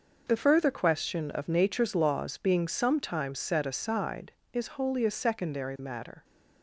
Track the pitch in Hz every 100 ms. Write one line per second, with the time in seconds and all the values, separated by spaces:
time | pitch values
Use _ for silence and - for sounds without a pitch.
0 | _ _ - 226 285 311 294 - 170 156
1 | - 170 151 - 143 165 196 - 233 180
2 | 156 139 143 - 190 180 165 - 247 294
3 | - 165 139 135 - 160 139 - - 226
4 | 151 - - _ _ 247 233 - 262 254
5 | 226 - 233 220 165 143 135 135 135 120
6 | - - _ _ _ _